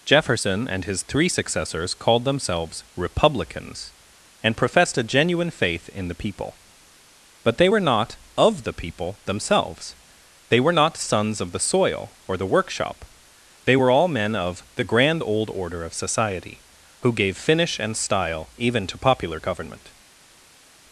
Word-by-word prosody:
Jefferson 105 +6 +3
and 95 -3 -5
his 95 -3 -3
three 155 +7 +1
successors - - -2
called 120 +2 +2
themselves 90 -13 -3
Republicans - - -1 0.5
and 110 +1 +2
professed 175 +9 +3
a 135 - +2
genuine 170 +8 +2
faith 85 - -2
in 95 -2 -9
the 85 - -8
people 90 +1 -9 0.9
but 115 0 +2
they 175 +2 +7
were 215 +2 +4
not 120 - +1 0.2
"of 205 - +4
the - - -4
people" 85 -2 -9
themselves; - - -1 0.5
they 115 - +6
were 170 +8 +4
not 155 0 +4
sons 105 0 -1
of 90 -3 -6
the - - -5
soil - - +1
or 95 - -3
the 95 +1 -4
workshop. - - -1 0.6
They 125 +2 +6
were 130 -1 +5
all 175 +8 +5
men 110 -7 -1
of 90 -2 -4
"the 125 - -2
grand 145 +8 +3
old 110 -4 -2
order 90 -2 -7
of 80 - -10
society" - - -3 0.4
who 125 - +2
gave 100 -5 +1
finish 160 +1 +2
and 110 0 -4
style 80 -7 -2
even 120 -4 -1
to 80 - -7
popular 125 -12 0
government. - - -8
110 Hz, 155 wpm, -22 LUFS, 95-135 Hz, 0.9 s, they